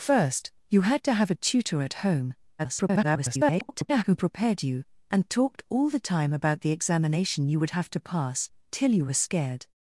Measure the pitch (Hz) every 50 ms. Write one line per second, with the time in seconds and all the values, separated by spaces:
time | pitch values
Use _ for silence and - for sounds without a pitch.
0 | - - 277 240 165 135 - - - - _ - _ _ 208 196 185 202 269 294
1 | - 285 240 208 220 185 185 - - - - 247 220 - 170 147 135 135 - -
2 | - 196 170 139 127 127 127 - - - - - 156 151 - - 196 180 196 202
3 | 214 151 156 147 143 127 120 - 302 285 156 190 - - - - 143 - 294 247
4 | 190 - 185 - - 170 - - 220 233 208 - - 135 127 127 143 _ - -
5 | _ _ - 196 185 _ - 233 262 269 _ - - _ - 254 285 302 285 254
6 | - - 180 165 147 143 147 147 - 156 151 - - - 156 160 - - 170 160
7 | 160 156 156 170 190 - - 151 139 143 151 156 160 156 - 180 170 - - 156
8 | _ - 175 170 139 127 127 - - - - - _ _ - - 277 262 226 185
9 | 143 127 139 - - - - 175 143 127 127 127 - _ _ _ _